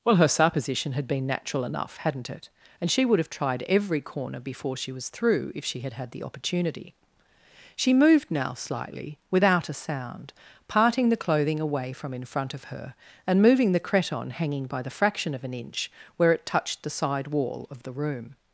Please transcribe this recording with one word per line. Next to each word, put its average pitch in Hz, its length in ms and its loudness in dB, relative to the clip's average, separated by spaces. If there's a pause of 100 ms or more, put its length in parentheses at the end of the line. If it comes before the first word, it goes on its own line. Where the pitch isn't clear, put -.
Well, 226 120 6
her 170 120 8
supposition 143 640 0
had 135 140 -4
been 135 200 -2
natural 135 360 -4
enough, 139 340 -6
hadn't 135 320 -4
it? - 200 -14 (300)
And 175 100 -4
she 262 160 2
would 233 140 4
have 160 100 -2
tried 127 340 -4
every 190 380 0
corner 131 380 -8
before 131 360 -6
she - 160 -10
was 131 180 -10
through 190 440 0
if 147 100 -10
she - 180 -6
had 127 120 -6
had 120 180 -10
the - 120 -10
opportunity. - 720 -4 (800)
She - 180 2
moved 294 380 6
now 139 220 -2
slightly, - 680 -8 (100)
without 185 400 4
a 143 40 -6
sound, 127 600 -8 (340)
parting 233 420 4
the 226 80 2
clothing 151 420 2
away 135 340 -2
from 135 200 -8
in 127 120 -8
front 135 280 -4
of 135 120 -12
her, 131 280 -12 (340)
and 190 140 6
moving 233 320 6
the 175 60 4
cretonne 127 520 0
hanging 143 340 -2
by 131 160 -6
the 127 80 -8
fraction 202 440 0
of 127 100 -8
an 127 100 -8
inch - 380 -8 (260)
where 170 140 6
it - 140 0
touched - 380 -4
the 147 60 -6
side 139 380 -2
wall 123 420 -4
of 123 140 -14
the 127 80 -10
room. 135 440 -6 (180)